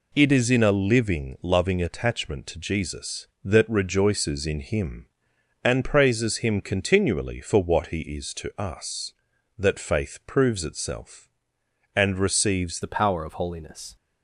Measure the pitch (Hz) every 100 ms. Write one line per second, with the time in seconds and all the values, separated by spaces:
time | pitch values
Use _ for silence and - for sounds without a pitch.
0 | _ 147 143 139 117 123 107 98 98 123
1 | 104 80 65 64 87 90 90 90 85 -
2 | 117 - - 69 65 82 - 101 85 60
3 | - - - _ 98 110 113 107 92 95
4 | 101 101 - 71 78 76 - 110 80 58
5 | - _ _ _ _ _ - 131 123 147
6 | 139 110 113 - 120 104 - 95 - 202
7 | 185 78 65 62 - 107 85 80 - 82
8 | 71 73 - - - - 98 69 - -
9 | - _ _ _ _ - 98 - - 78
10 | 71 - - - 131 104 78 - - 60
11 | - - _ _ _ _ _ _ _ 104
12 | 98 92 95 - 110 92 87 - - -
13 | 104 87 78 - 87 85 78 - - -
14 | _ _